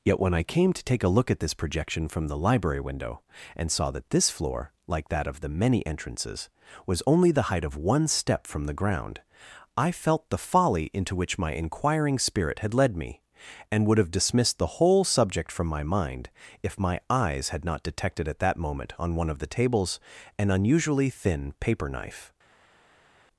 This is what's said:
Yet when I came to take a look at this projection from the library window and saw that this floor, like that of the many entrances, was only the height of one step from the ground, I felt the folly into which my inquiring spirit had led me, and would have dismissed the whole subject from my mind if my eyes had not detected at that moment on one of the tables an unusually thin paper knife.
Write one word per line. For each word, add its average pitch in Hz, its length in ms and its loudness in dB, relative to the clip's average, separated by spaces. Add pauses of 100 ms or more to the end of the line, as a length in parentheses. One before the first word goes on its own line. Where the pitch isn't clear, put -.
Yet 95 160 4
when 92 140 2
I 82 100 2
came 180 300 2
to - 100 -6
take 127 200 0
a 92 100 4
look 120 160 2
at 101 100 0
this 80 140 -4
projection 78 540 -4
from 80 200 -4
the 71 100 -4
library 90 420 0
window 67 420 -8 (340)
and 80 160 -4
saw 71 200 0
that 69 180 -8
this 180 200 2
floor, 64 440 -6 (140)
like 80 220 -4
that 76 180 -2
of 71 140 -10
the 73 80 -6
many 104 360 2
entrances, - 640 -8 (380)
was 92 180 0
only 170 260 6
the 143 200 0
height 85 160 0
of 71 120 -6
one 123 300 2
step - 380 -2
from 73 220 -4
the 73 80 -4
ground, 67 460 -2 (540)
I 151 160 2
felt - 380 0
the 95 80 0
folly 127 560 2
into 95 220 -2
which 90 240 -2
my 80 140 -2
inquiring 139 680 0
spirit - 400 -2
had 110 160 -4
led 127 200 4
me, 69 260 -8 (500)
and 107 140 4
would 107 120 6
have 92 140 4
dismissed 113 480 2
the 87 140 0
whole 190 300 4
subject 95 480 0
from 85 160 -2
my 76 160 -2
mind 73 460 -2 (340)
if - 160 -6
my 90 200 0 (100)
eyes 85 400 0
had 80 140 -6
not 82 200 -4
detected 82 440 -4
at 76 120 -6
that 92 180 0
moment 73 420 -6
on 85 160 -2
one 82 140 0
of 73 100 -4
the 73 80 -6
tables 117 520 0 (380)
an 101 140 2
unusually 135 580 2
thin 73 500 -2
paper 107 300 -2
knife. 58 440 -10 (1080)